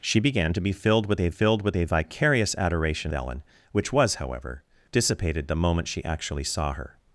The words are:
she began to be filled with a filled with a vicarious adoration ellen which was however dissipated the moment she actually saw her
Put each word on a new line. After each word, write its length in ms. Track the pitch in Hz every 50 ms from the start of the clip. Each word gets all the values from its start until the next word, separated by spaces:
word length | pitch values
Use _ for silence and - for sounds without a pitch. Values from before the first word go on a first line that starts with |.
she 180 | - - - 110
began 320 | 107 143 135 98 80 80 85
to 80 | 104
be 120 | 87 101 92
filled 320 | - - 110 107 113 107
with 140 | 101 104 95
a 100 | 90 85
filled 320 | - - 110 107 113 107
with 140 | 98 104 -
a 100 | 92 85
vicarious 720 | 80 87 80 80 - - - 156 151 143 120 104 92 -
adoration 560 | - 98 85 85 82 80 80 78 - - 80
ellen 300 | 78 69 64 64 62 67 - _ _ _ _ _
which 200 | - 104 101 -
was 240 | 123 143 135 104 -
however 460 | - 76 64 64 60 - 64 64 65 _ _ _ _ _ _
dissipated 560 | - 120 - - 110 - 101 82 76 80 73 -
the 80 | 78
moment 320 | 82 87 87 85 85 - -
she 160 | - - -
actually 400 | 82 80 76 - - 76 73 73
saw 280 | - - 82 78 73 71
her 240 | - - - _ _ _ _